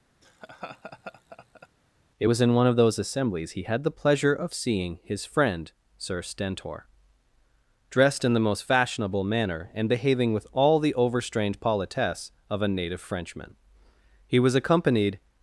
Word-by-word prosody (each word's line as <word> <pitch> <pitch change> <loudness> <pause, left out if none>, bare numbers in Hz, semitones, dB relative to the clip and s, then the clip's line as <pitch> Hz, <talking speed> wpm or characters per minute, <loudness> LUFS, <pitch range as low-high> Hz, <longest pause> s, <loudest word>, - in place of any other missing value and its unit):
It - - +2
was 120 +2 +3
in 120 0 +5
one 120 +1 +5
of 125 -1 +4
those 115 -2 +4
assemblies 105 -5 -3
he 95 - -8
had 115 +8 -3
the 160 - +1
pleasure 145 -2 +2
of 175 - -7
seeing 90 -8 -3
his 105 -1 -6
friend 105 - -1 0.3
Sir - - -6
Stentor, 95 -2 -8 1.0
dressed 135 +1 +3
in 120 -2 +3
the 115 - +3
most 105 -2 0
fashionable 110 -7 +1
manner, 100 -3 -3
and 110 +1 -2
behaving 125 -1 +2
with 105 -1 -3
all 145 +4 +5
the 150 -1 0
overstrained 120 -4 -1
politesse 105 -6 -2 0.2
of 105 0 -4
a 105 - +1
native 90 -2 -4
Frenchman. 90 -5 -10 0.7
He 125 - +3
was 130 +1 +4
accompanied 120 - +2
115 Hz, 145 wpm, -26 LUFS, 100-130 Hz, 1.0 s, in